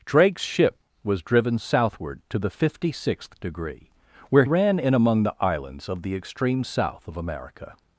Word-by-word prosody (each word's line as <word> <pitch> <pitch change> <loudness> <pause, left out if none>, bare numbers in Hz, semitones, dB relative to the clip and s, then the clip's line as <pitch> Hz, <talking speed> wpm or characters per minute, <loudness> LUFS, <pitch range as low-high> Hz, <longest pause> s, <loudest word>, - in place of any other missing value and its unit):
Drake's 180 +5 +5
ship - - +2 0.3
was 100 -3 -1
driven 120 +4 +2
southward 90 - -1
to - - -3
the 105 +1 -2
fifty 160 - -1
sixth - - -6
degree, - - -9 0.4
where 140 0 +7
ran 185 +7 +3
in 130 -4 +2
among 115 -3 +4
the 105 - -1
islands 70 -5 -3
of 90 -2 -6
the 95 0 -4
extreme 130 +7 -2
south - - -4
of 85 - -11
America. 85 -2 -10
115 Hz, 165 wpm, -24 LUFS, 95-135 Hz, 0.4 s, where